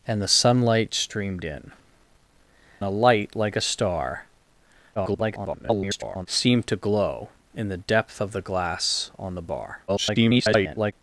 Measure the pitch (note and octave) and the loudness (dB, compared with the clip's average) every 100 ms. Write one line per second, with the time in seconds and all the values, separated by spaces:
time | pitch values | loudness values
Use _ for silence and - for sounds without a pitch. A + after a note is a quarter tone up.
0 | - G#2+ G2 - B2 B2 A#2 A2+ G#2+ - | -2 -2 2 4 6 6 4 2 0 -4
1 | - A2 G2 F#2 D#2+ C#2+ - - _ _ | -4 -4 -4 -6 -8 -10 -14 -20 _ _
2 | _ _ _ _ _ _ _ _ G2 G2+ | _ _ _ _ _ _ _ _ -4 4
3 | B2 A2+ G#2 A2 G#2+ A2 - - G#2 E2+ | 4 4 0 -2 -2 -2 -4 -2 -2 -2
4 | B1+ D#2+ - _ _ _ _ _ _ G#2+ | -4 -6 -14 _ _ _ _ _ _ -6
5 | F#2 G2+ A2 G2+ F#2+ - - G#2+ G2 - | -2 0 -2 -2 -8 -8 -2 -2 0 -6
6 | G#2+ F#2+ F2+ - B2 B2 - G2+ G#2 G#2 | -6 -10 -6 0 4 2 2 -2 0 2
7 | F#2 A#1+ - _ _ - G#2 F#2 - A2 | 0 -4 -12 _ _ -8 -6 -6 2 2
8 | - - G2+ G2 F#2 F#2 F2 F2 - - | 0 -6 -4 -4 -4 -2 -2 -4 -4 -4
9 | - - F#2+ F2+ E2 C2 G1+ - - G2 | -6 -10 -10 -8 -8 -8 -8 -12 -4 -2
10 | - G#2+ A2+ B2 - A2 F#2 F2 G#2 - | 0 4 6 6 4 2 2 0 -2 -2